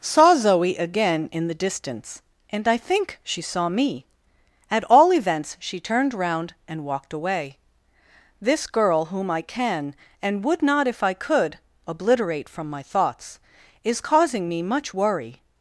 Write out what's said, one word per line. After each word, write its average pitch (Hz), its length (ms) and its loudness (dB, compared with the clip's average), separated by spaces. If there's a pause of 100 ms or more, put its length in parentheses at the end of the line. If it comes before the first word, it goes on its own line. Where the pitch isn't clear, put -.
Saw 330 320 6
Zoe 185 420 2
again 175 540 0
in 165 160 -2
the 170 60 -4
distance, 160 680 -8 (260)
and 214 180 -4
I 226 80 4
think 370 480 -4
she - 160 -8
saw 175 300 -4
me; 190 380 -2 (640)
at 220 140 0
all 311 280 8
events 180 460 -2
she - 200 -10
turned 247 360 0
round 170 400 -2 (120)
and 160 160 -8
walked 139 300 -6
away. 156 460 -4 (840)
This 214 240 0
girl 175 400 2
whom 190 240 -6
I 165 140 -2
can, 170 500 -4 (260)
and 202 240 -4
would 320 200 0
not 285 240 2
if 233 160 -2
I 190 100 0
could, - 460 0 (260)
obliterate 175 640 -2
from 156 180 -10
my 143 140 -8
thoughts, - 580 -4 (440)
is 233 180 -4
causing 254 480 2
me 170 160 -4
much 233 320 -4
worry. 185 480 -4 (200)